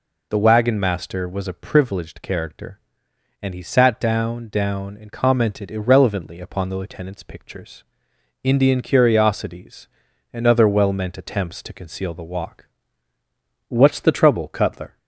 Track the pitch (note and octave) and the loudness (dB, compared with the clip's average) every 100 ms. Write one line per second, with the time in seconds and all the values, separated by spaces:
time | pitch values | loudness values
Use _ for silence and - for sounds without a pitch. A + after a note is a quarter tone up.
0 | _ _ _ A2 A2 A#2 A#2 G#2+ F#2+ F2 | _ _ _ 0 4 4 2 0 -2 -2
1 | - F#2+ F2+ G2 F#2+ - - D3+ C3 F#2+ | -4 -6 -6 -6 -6 -10 2 2 2 -4
2 | E2 - - F2+ E2 - F2 G2 _ _ | -6 -12 -6 -4 -4 -10 -14 -16 _ _
3 | _ _ _ _ G2+ F2+ F2 - B2+ A#2 | _ _ _ _ -10 -10 -2 4 4 2
4 | A2+ A2+ A2+ A#2+ A2+ G#2 G2+ G2 G2 G#2 | -2 0 -2 -6 -4 -2 -2 -2 -6 -12
5 | G#2+ - C3 C3 A2+ - G2 A2 G#2+ C3+ | -16 -2 0 2 0 -2 -10 -6 4 4
6 | B2+ G2 - F2 F2+ - F#2 F#2+ F#2+ - | 4 0 -8 -14 -8 -6 -4 -6 -8 -10
7 | F#2 G2 - - - G2 G2 - _ _ | -12 -12 -16 -18 -16 -18 -18 -20 _ _
8 | _ _ _ _ C3 C3+ C3 C3 - C3 | _ _ _ _ -2 2 2 0 2 4
9 | A#2+ A2 G#2+ G#2 F#2+ F2+ - - - _ | 4 4 2 0 -10 -12 -18 -20 -20 _
10 | _ _ _ A#2 A#2+ A#2 G#2+ G2+ G2+ G2 | _ _ _ 0 2 4 4 4 2 0
11 | F#2 - - G#2 F#2 - - - E2 - | -4 -8 -8 -6 -6 -8 -16 -14 -14 -8
12 | F#2 E2+ E2 F2+ E2 _ _ _ _ _ | -8 -6 -8 -8 -8 _ _ _ _ _
13 | _ _ _ _ _ _ _ A#2+ C#3+ - | _ _ _ _ _ _ _ 4 4 4
14 | - - D#3 G#2 D2+ - G#2 - D2+ _ | -2 4 2 2 -6 -2 -2 -2 -16 _